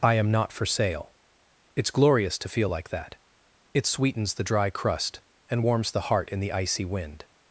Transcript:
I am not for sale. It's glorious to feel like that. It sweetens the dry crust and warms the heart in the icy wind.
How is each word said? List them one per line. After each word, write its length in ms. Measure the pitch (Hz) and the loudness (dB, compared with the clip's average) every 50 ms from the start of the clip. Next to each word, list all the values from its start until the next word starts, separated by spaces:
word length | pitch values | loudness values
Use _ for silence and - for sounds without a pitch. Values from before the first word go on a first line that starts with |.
| - | 4
I 120 | 117 117 | 4 4
am 160 | 110 107 107 | 4 4 4
not 200 | 110 110 107 - | 2 2 2 -2
for 140 | - - 107 | -4 -4 -4
sale. 480 | - - - 110 95 82 76 - - _ _ _ _ _ _ _ _ _ _ _ _ _ | -2 0 0 0 0 -2 -4 -8 -12 _ _ _ _ _ _ _ _ _ _ _ _ _
It's 160 | - 120 - | -4 -4 0
glorious 480 | - 131 139 147 143 117 101 90 - - | 4 4 6 6 6 4 2 0 -2 -4
to 100 | - - | -8 -4
feel 200 | - 120 107 | 0 0 0
like 200 | 95 87 82 - | 0 0 -4 -6
that. 280 | - - 85 80 - - _ _ _ _ _ _ _ _ _ _ _ _ | -6 -8 -8 -8 -12 -18 _ _ _ _ _ _ _ _ _ _ _ _
It 120 | 143 - | -2 0
sweetens 480 | - - - 131 135 - 113 107 98 - | 0 0 0 0 0 0 -2 -4 -4 -2
the 100 | - 101 | -4 -2
dry 260 | - 113 104 101 101 | 0 2 2 2 0
crust 500 | - - - 113 85 76 - - - - _ _ _ _ _ - | -2 -2 -2 -2 0 0 -4 -8 -8 -12 _ _ _ _ _ -4
and 160 | 123 120 113 | -2 0 2
warms 280 | 120 120 113 110 - | 2 2 2 0 -2
the 220 | - 104 - - 113 | -2 -4 0 2 0
heart 160 | 98 90 - | 0 0 -2
in 100 | 101 98 | -4 -4
the 140 | 98 101 - | -4 -2 -2
icy 320 | 95 95 - - - 98 | -2 -2 -2 -2 -4 -4
wind. 400 | 87 98 95 82 76 76 76 - _ _ _ _ _ | -4 -4 -4 -6 -8 -12 -16 -18 _ _ _ _ _